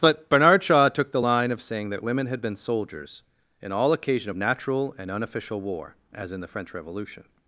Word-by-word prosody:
But 155 -1 +4
Bernard 165 +7 +8
Shaw 145 -6 +6
took 140 -1 -2
the 130 - 0
line 120 0 +2
of 120 - -4
saying 105 -2 -7
that 100 +2 -7
women 125 +4 -2
had 130 -1 -6
been 105 -4 -5
soldiers, 105 -9 -6 0.4
in - - -10
all - - +3
occasion 130 -9 -2
of 100 - -6
natural 130 +6 -2
and 95 0 -10
unofficial 105 -1 -6
war, 100 -1 -9 0.2
as 95 -1 -11
in 95 - -8
the 85 - -11
French - - -11
Revolution. 100 +5 -11
120 Hz, 210 wpm, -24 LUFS, 100-140 Hz, 0.4 s, Bernard